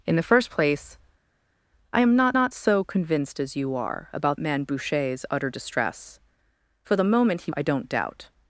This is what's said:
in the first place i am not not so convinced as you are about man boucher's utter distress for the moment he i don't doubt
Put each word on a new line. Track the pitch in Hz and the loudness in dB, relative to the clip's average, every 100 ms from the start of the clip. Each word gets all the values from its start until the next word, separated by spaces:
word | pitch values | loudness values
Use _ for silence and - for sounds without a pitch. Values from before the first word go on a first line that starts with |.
| - | 0
in | |
the | 165 | 0
first | - 240 - | 6 4 4
place | - 151 143 - - _ _ _ _ _ _ _ _ _ | 0 2 0 -6 -20 _ _ _ _ _ _ _ _ _
i | 233 | 2
am | 240 | 4
not | 247 254 | 4 4
not | 254 254 | 2 0
so | - - 202 | 0 2 2
convinced | 190 196 160 156 139 - | 0 -4 0 0 -2 -6
as | 135 139 | -6 -4
you | 135 | -4
are | 127 113 - - | -4 -4 -6 -8
about | - 147 143 | -4 -2 -2
man | 151 143 | -2 -4
boucher's | 143 139 - 147 135 131 - | -4 -6 -2 -2 -2 -6 -4
utter | 143 135 | -4 -4
distress | - - - 110 - - - _ _ _ _ _ _ | -6 -6 -2 -2 -4 -20 -20 _ _ _ _ _ _
for | - | -2
the | 196 | 0
moment | 190 233 240 175 | 4 4 4 0
he | - | -4
i | 147 | -4
don't | 147 139 - | -2 -2 -2
doubt | 120 64 - - _ | -2 -4 -8 -20 _